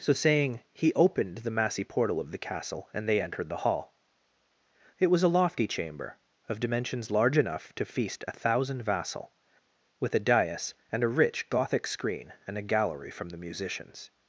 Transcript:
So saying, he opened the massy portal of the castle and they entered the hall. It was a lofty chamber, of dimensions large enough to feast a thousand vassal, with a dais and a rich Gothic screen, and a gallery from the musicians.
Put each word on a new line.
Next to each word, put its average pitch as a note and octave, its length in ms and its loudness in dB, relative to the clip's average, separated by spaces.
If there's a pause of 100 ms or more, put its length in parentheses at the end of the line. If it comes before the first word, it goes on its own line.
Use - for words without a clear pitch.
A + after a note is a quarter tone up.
So D3 120 2
saying, C#3+ 480 2 (120)
he - 220 2
opened A#2 420 4
the A#2 140 -6
massy A2 320 0
portal G2+ 360 0
of D2+ 120 -6
the - 80 -8
castle - 520 -8
and G#2+ 160 -4
they G#2+ 140 2
entered F2+ 280 -6
the E2 80 -6
hall. - 360 -2 (1040)
It F3+ 140 4
was F3 100 6
a F3+ 60 6
lofty E3+ 400 4
chamber, D2 500 -6 (320)
of A2 100 -4
dimensions A#2+ 520 -2
large A#2+ 260 4
enough F#2 380 0
to - 100 -2
feast - 420 -4
a - 40 -8
thousand B2+ 500 -2
vassal, G2+ 500 -4 (680)
with B2 160 -2
a A2 40 4
dais G2+ 540 2 (180)
and A#2 120 0
a A#2+ 40 4
rich C3+ 440 2
Gothic B2+ 340 0
screen, F2 480 -6 (140)
and G2+ 100 -6
a G#2 40 -4
gallery G2 500 -2
from - 160 -8
the E2+ 80 -10
musicians. - 720 -10 (200)